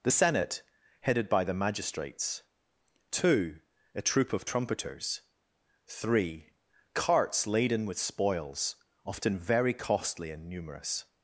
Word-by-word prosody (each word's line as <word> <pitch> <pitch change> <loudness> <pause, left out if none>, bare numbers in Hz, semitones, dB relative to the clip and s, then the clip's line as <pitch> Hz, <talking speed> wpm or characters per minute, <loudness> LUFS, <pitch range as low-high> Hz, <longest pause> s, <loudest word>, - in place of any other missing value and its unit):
The - - +4
Senate, - - +4 0.4
headed 120 -5 +1
by 95 - +5
the 95 - -2
magistrates. 100 +1 -2 0.7
Two. 80 -2 +3 0.3
A - - -5
troop 135 -2 +3
of - - -3
trumpeters. 125 -1 -2 0.7
Three. 90 -9 -1 0.4
Carts - - +4
laden 110 +1 +2
with 90 - -5
spoils, 85 -9 0 0.3
often 100 -4 -1
very 120 +8 +3
costly 80 -7 -1
and 80 +2 -13
numerous. 85 -5 -5
100 Hz, 110 wpm, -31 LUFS, 85-115 Hz, 0.7 s, by